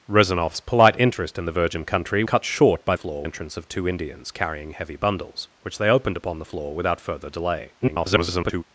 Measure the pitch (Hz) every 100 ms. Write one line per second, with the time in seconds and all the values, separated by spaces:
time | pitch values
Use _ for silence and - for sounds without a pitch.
0 | - 104 95 90 82 - - 120 110 104
1 | 127 - 82 - 85 82 85 80 78 95
2 | 85 101 113 120 - - 135 82 - 90
3 | 87 73 76 - 78 - 80 98 90 87
4 | 78 - - - 82 76 76 76 82 -
5 | 104 92 - - - _ - - 107 127
6 | 113 87 92 80 78 82 71 78 87 85
7 | - 80 73 82 87 80 55 _ - 78
8 | 82 87 85 87 87 90 -